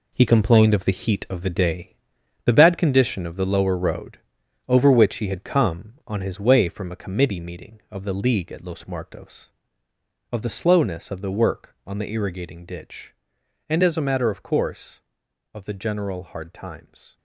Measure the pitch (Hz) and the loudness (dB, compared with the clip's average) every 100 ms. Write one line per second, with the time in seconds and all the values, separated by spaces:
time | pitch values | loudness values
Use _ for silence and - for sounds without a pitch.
0 | _ - 120 113 104 113 110 104 - - | _ 0 4 4 6 6 6 4 0 -2
1 | - 101 - 90 92 87 87 85 - _ | -2 -2 -2 -6 -4 0 -2 -2 -12 _
2 | _ _ _ _ - 120 165 175 156 131 | _ _ _ _ 2 6 6 4 2 2
3 | 123 - 87 87 95 98 95 90 90 76 | 2 -2 -8 -4 0 2 0 0 -2 -2
4 | - - _ _ _ _ - 127 139 123 | -10 -18 _ _ _ _ 0 4 6 6
5 | 104 - 98 92 - 139 110 85 110 - | 4 2 -6 -6 -2 0 0 -2 -12 -20
6 | - 104 95 92 104 131 87 - 90 90 | -8 -6 -6 -2 2 4 2 -4 -10 -10
7 | - 98 135 92 85 87 90 110 _ 98 | -6 -2 0 -2 -8 -12 -16 -20 _ -8
8 | 98 95 117 110 85 - 90 85 - 85 | -6 -2 0 0 -2 -10 -10 -12 -10 -10
9 | - - - - _ _ _ _ _ _ | -10 -16 -18 -20 _ _ _ _ _ _
10 | _ _ _ 113 113 - 175 180 117 85 | _ _ _ -4 -4 -2 4 4 2 -4
11 | - 92 98 101 110 - - _ - 101 | -8 -6 -4 2 2 0 -12 _ -10 -6
12 | 104 110 101 90 87 87 87 87 - - | -4 -4 -4 -6 -10 -12 -12 -12 -12 -20
13 | - _ _ _ _ _ _ 160 180 156 | -20 _ _ _ _ _ _ 0 2 0
14 | 139 135 120 98 - 147 85 - - - | -2 0 0 -2 -2 0 0 -6 -20 -20
15 | _ _ _ _ _ 107 98 98 113 104 | _ _ _ _ _ -12 -10 -6 -4 -4
16 | 101 92 87 85 82 - - 80 76 - | -4 -6 -10 -12 -12 -14 -14 -14 _ -20
17 | - _ | -20 _